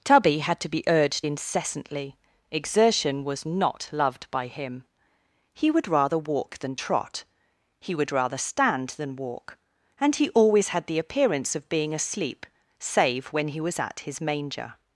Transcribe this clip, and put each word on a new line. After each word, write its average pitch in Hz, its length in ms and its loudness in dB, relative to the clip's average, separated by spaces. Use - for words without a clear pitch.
Tubby 196 360 6
had 165 220 0
to 156 80 -8
be 160 180 -2
urged 151 400 4
incessantly; 143 920 -6
exertion 156 760 2
was 139 200 -6
not 170 460 -2
loved 139 400 -2
by 127 160 -4
him. 127 380 -10
He 311 180 0
would 311 180 0
rather 151 280 2
walk 151 420 -4
than 135 180 -6
trot; - 500 -4
he 185 140 -6
would 147 180 0
rather 131 260 0
stand 143 520 0
than 139 260 -8
walk; 127 420 -10
and 285 180 2
he 285 140 0
always 214 380 6
had 175 180 -4
the 160 120 -2
appearance 160 560 0
of 151 140 -6
being 156 260 0
asleep - 520 -6
save 135 500 0
when 151 200 -2
he 147 120 -6
was 170 180 -4
at 127 220 -6
his - 200 -10
manger. 143 540 -6